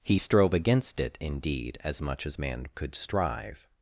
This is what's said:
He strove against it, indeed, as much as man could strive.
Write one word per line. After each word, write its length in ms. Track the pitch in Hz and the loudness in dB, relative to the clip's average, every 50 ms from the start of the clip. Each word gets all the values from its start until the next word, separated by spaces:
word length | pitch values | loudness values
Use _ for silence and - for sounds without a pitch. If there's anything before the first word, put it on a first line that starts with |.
| _ | _
He 140 | - 101 | 2 2
strove 380 | 92 - - - 104 98 90 90 | 2 4 4 6 6 6 6 4
against 460 | 87 82 113 123 131 127 - - - | 2 4 4 4 4 2 0 -2 -2
it, 180 | 69 64 - - | -4 -4 -4 -6
indeed, 580 | - 76 71 69 69 78 71 64 58 60 58 - - | -6 -6 -4 -2 -2 -2 -2 -2 -4 -8 -10 -6 -4
as 180 | 76 71 - | -4 -2 -2
much 240 | 76 71 67 - - | -2 -4 -4 -4 -4
as 140 | 76 67 | -6 -4
man 300 | - 73 67 62 62 64 65 _ | -4 -4 -4 -4 -6 -10 -12 _
could 180 | - 76 67 - | -8 -8 -6 -4
strive. 760 | - - - - 98 90 78 - 113 104 104 98 - - _ _ _ | -6 -4 -2 0 0 0 0 -2 -6 -10 -12 -14 -16 -20 _ _ _